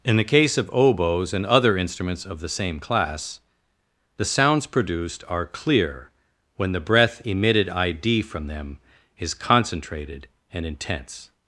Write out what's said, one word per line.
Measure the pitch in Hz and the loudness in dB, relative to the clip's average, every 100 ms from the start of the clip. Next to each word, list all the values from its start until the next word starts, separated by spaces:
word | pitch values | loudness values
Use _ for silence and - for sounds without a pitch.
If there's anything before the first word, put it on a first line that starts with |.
In | - 110 | 2 2
the | |
case | 107 147 151 - | 4 4 4 0
of | 98 | -2
oboes | 123 135 95 85 87 90 | 4 4 4 0 0 -2
and | 98 | -4
other | 101 127 123 95 | 2 4 4 2
instruments | 87 - 92 87 | -2 -4 -6 -6
of | 95 82 | -8 -10
the | 80 | -8
same | - 95 78 | -6 -6 -6
class, | - 113 78 76 - - _ _ _ _ _ _ _ | -2 0 0 -4 -12 -14 _ _ _ _ _ _ _
the | - | -6
sounds | 107 - 139 151 | -2 2 4 2
produced | - 135 90 85 85 - - | 2 -2 0 -4 -4 -8 -6
are | 87 | -6
clear | 87 - - 135 80 65 - _ _ _ _ | -6 -6 2 2 2 -4 -18 _ _ _ _
when | - 95 | -4 -2
the | 92 | -2
breath | 78 113 117 - | 2 4 4 0
emitted | 110 95 110 107 90 | -4 2 4 4 2
I | 90 90 | 0 -2
D | 80 113 113 | -2 0 0
from | - 82 73 | -2 -8 -8
them | 76 71 71 _ _ _ _ | -8 -10 -14 _ _ _ _
is | 85 | -8
concentrated | - - 120 113 87 - 78 73 69 - _ _ | -8 2 2 4 -6 -8 -10 -10 -14 -16 _ _
and | 90 | -8
intense. | 82 73 - 78 - - - _ | -6 -8 -6 -8 -8 -18 -20 _